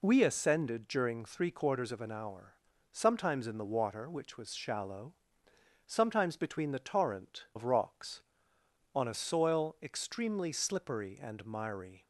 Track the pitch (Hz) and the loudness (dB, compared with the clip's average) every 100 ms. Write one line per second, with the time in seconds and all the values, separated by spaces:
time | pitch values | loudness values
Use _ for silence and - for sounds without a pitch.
0 | 190 262 170 - 160 156 139 117 107 139 | 8 8 6 4 4 4 2 -4 -2 0
1 | 120 117 110 - 175 - 147 131 120 113 | 0 -2 -10 -2 -4 2 0 2 -2 -6
2 | 110 107 107 95 98 _ _ _ _ - | -6 -6 -8 -10 -18 _ _ _ _ 4
3 | 220 233 185 139 117 110 101 113 107 104 | 4 4 0 0 -2 -4 -2 0 0 -2
4 | 127 151 - - 110 - - 107 98 95 | -8 -10 -10 -14 -12 -8 -4 -4 -4 -8
5 | 127 _ _ _ _ _ _ _ _ - | -12 _ _ _ _ _ _ _ _ 2
6 | 226 220 180 156 165 - 147 135 - 202 | 4 4 2 0 -4 -2 -2 -2 0 0
7 | 160 98 - - - 110 120 123 - _ | 2 -2 -8 -18 -14 -6 4 4 4 _
8 | - - _ _ _ _ _ _ _ 139 | -14 -14 _ _ _ _ _ _ _ 0
9 | 120 107 - 165 160 160 156 - 143 - | 0 -2 -2 2 4 2 0 -6 -10 -8
10 | - - 226 208 175 143 - 190 - 117 | -6 -4 -2 -2 -4 -2 -2 -2 -2 -4
11 | 98 98 117 107 113 110 110 101 92 95 | -4 -10 -10 -10 -8 -6 -4 -6 -10 -16